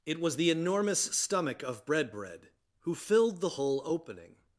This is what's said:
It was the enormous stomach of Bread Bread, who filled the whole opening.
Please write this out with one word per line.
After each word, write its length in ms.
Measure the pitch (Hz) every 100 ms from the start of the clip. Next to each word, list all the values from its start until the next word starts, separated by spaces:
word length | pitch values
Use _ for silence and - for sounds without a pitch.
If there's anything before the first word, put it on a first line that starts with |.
It 160 | - 160
was 180 | 170 135
the 140 | 170
enormous 500 | 165 170 196 208 185
stomach 640 | - - - 190 151 120
of 220 | 131 113
Bread 300 | - 156 131
Bread, 400 | 104 92 85 - _ _ _
who 140 | 170
filled 440 | 160 - 220 226 180
the 160 | 180
whole 260 | 139 139 139
opening. 500 | 139 170 165 92 87 - _